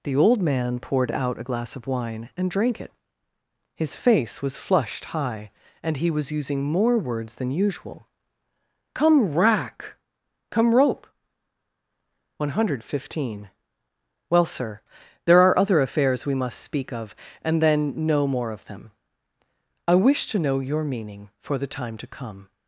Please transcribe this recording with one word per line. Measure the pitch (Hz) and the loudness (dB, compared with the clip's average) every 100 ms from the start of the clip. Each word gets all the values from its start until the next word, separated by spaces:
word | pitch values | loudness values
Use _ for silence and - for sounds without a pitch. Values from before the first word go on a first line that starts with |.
The | - | 0
old | 135 185 240 | 2 4 4
man | 170 131 123 123 | 2 0 -2 -4
poured | - 135 123 | -2 0 0
out | - 127 - | 0 -2 -4
a | |
glass | 117 120 120 | -6 -6 -6
of | 127 | -8
wine | 135 127 117 110 117 | -4 -4 -4 -8 -10
and | - 185 | -6 -2
drank | 190 240 - | 0 -2 -2
it. | - _ _ _ _ _ _ _ _ | -10 _ _ _ _ _ _ _ _
His | _ 156 - | _ -6 0
face | 247 196 117 - | 2 4 0 -6
was | 139 - | -6 -6
flushed | - 185 117 - | 0 0 0 -8
high, | - 160 135 110 104 _ _ _ | -8 -4 -4 -6 -12 _ _ _
and | 165 147 | -6 0
he | 165 | 0
was | 151 143 | 0 -2
using | 151 139 139 | -4 -2 -2
more | 139 170 226 240 | 0 2 2 2
words | 139 113 113 | 0 -4 -6
than | - 127 | -6 -4
usual. | 147 208 - 104 - _ _ _ _ _ _ _ _ _ | 0 0 -2 -12 -14 _ _ _ _ _ _ _ _ _
COME | - 311 302 196 | 2 4 6 4
RACK! | 143 214 202 131 - - - _ _ _ _ _ | 2 2 2 -4 -12 -18 -20 _ _ _ _ _
COME | 233 233 | 0 4
ROPE! | 233 285 - - _ _ _ _ _ _ _ _ _ _ _ _ _ | 4 4 0 -10 _ _ _ _ _ _ _ _ _ _ _ _ _
One | 147 | -4
hundred | 147 220 131 | 0 0 -2
fifteen" | - 139 - 160 127 104 101 _ _ _ _ _ _ _ _ | -4 -6 -4 -6 -4 -6 -12 _ _ _ _ _ _ _ _
Well, | 175 | 2
sir, | 170 - 113 104 _ - - _ | 2 -4 -8 -8 _ -20 -20 _
there | - 180 | 6 6
are | 185 - | 8 4
other | 196 175 | 4 2
affairs | 135 - 139 127 | 2 0 0 0
we | 147 | -2
must | 135 123 - | -2 -4 -6
speak | - 139 127 | -6 -6 -4
of; | 120 110 - - - | -8 -10 -14 -20 -8
and | 160 160 | -2 2
then | 156 151 147 - | 4 4 0 -2
no | 160 147 143 | 0 2 2
more | 127 117 | 0 -2
of | 107 | -6
them. | - 98 107 _ _ _ _ _ _ _ _ _ - | -12 -14 -14 _ _ _ _ _ _ _ _ _ 2
I | |
wish | 180 220 285 - | 4 4 2 -2
to | 202 | -2
know | 151 135 | 0 -2
your | 131 151 | -2 -4
meaning | 151 123 107 101 101 _ | -2 -4 -6 -12 -16 _
for | - 135 | -6 -4
the | 135 | -4
time | - 120 110 | -6 -8 -8
to | - | -14
come. | - 120 98 98 _ | -12 -12 -12 -18 _